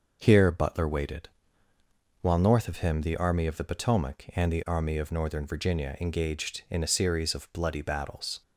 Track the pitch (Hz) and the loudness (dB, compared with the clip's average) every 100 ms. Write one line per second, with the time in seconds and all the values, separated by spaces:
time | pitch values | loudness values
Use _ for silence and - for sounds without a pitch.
0 | _ _ - 104 92 82 78 - 80 73 | _ _ 6 8 8 4 -2 0 -2 -2
1 | 71 71 - _ _ _ _ _ _ _ | -4 -8 -14 _ _ _ _ _ _ _
2 | _ _ 90 87 95 117 - 85 87 78 | _ _ 2 4 6 4 2 -2 -2 0
3 | 78 82 87 87 80 - 82 - - 113 | -2 -2 0 0 0 -4 -6 -4 0 2
4 | 67 - - - 87 82 - 82 78 78 | 0 -8 -8 0 0 0 -2 -2 0 -2
5 | 76 82 78 78 73 78 92 85 69 - | -4 -4 -2 -4 -6 -4 -2 -2 -4 -4
6 | 85 82 80 76 - - _ 87 80 - | -4 -2 -4 -4 -8 -12 _ -4 -2 0
7 | 92 82 80 71 - - 85 73 71 73 | 0 0 -4 -6 -10 -4 -4 -4 -6 -6
8 | 71 - - - _ | -8 -10 -12 -12 _